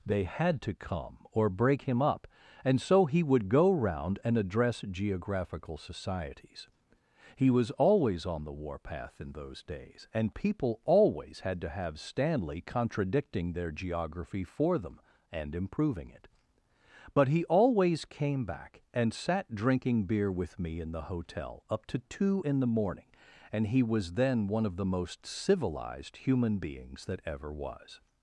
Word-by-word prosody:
They 100 -1 +1
had 155 - 0
to - - -3
come - - -9
or 110 -1 +3
break 125 +8 +3
him 125 -3 +1
up, - - +1 0.4
and 130 -1 +4
so 190 0 +7
he 175 0 +3
would 130 - +3
go 160 +10 +7
round 100 - 0
and 115 0 +2
address 110 +3 +1
geographical 95 -1 -4
societies. 90 -6 -9 0.7
He 130 - +5
was 125 -3 +4
always 135 - +4
on 85 -4 -4
the 75 - -10
warpath 75 -1 -11
in 70 -2 -11
those 70 -3 -13
days, - - -14
and 110 -1 -1
people 130 - -1
always 195 +4 +4
had 95 -2 -4
to 95 - -5
have 85 -5 -7
Stanley 115 - -2
contradicting 105 -5 -2
their 85 -1 -4
geography 85 +3 -5
for 155 - +1
them - - -11 0.3
and 75 0 -7
improving 95 - -2
it. - - -24 0.9
But 140 -2 +6
he 165 +3 +3
always 185 - +5
came 145 -4 -2
back - - -11
and 115 -3 +1
sat 175 - -2
drinking 125 -1 +2
beer 100 +1 +1
with 90 +2 -5
me 85 -2 -5
in 80 -1 -7
the 80 -1 -7
hotel 85 -9 -9
up - - -3
to - - -3
two 195 - 0
in 140 -2 +1
the 125 - +2
morning, 110 -6 -1 0.5
and 110 +1 +1
he 130 +4 +4
was 110 -7 -1
then 125 -2 +2
one 110 +2 0
of 90 -5 -4
the 100 - -2
most 90 -1 -3
civilized 135 - -2
human 120 -5 +2
beings 65 -6 -11
that - - -6
ever 75 0 -8
was. 70 -3 -11
105 Hz, 160 wpm, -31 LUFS, 85-130 Hz, 0.9 s, so